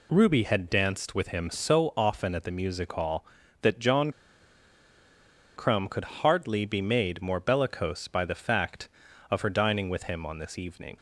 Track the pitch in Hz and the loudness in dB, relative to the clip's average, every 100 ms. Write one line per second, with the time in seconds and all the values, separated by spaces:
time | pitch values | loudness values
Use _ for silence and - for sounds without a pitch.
0 | - 165 220 143 104 104 87 101 98 95 | 4 6 6 6 4 0 2 2 2 -2
1 | - 95 - 90 85 - - 156 160 - | -4 -2 -2 -2 -4 -6 2 2 2 2
2 | 107 - 98 92 - 90 95 90 87 - | 0 2 -4 -4 -4 -4 -4 -4 -6 -4
3 | 80 80 - - _ _ 113 101 120 135 | -2 -4 -6 -20 _ _ 2 2 2 2
4 | 151 - _ _ _ _ _ _ _ _ | 0 -4 _ _ _ _ _ _ _ _
5 | _ _ _ _ _ - - 107 98 - | _ _ _ _ _ -2 0 2 0 -6
6 | - - 151 175 139 107 104 101 98 123 | -8 0 2 2 0 -2 0 -2 0 0
7 | 95 87 92 92 104 139 131 - 82 73 | 0 -4 -4 -2 0 0 0 -2 -6 -6
8 | - 92 87 87 - 110 87 - - _ | -6 -4 -2 -4 0 0 -2 -8 -20 _
9 | - - - 98 107 98 107 104 95 90 | -20 -20 -4 -2 0 2 2 0 -2 -4
10 | - 85 78 78 80 - 90 - - - | -6 -8 -8 -10 -10 -10 -10 -12 -16 -14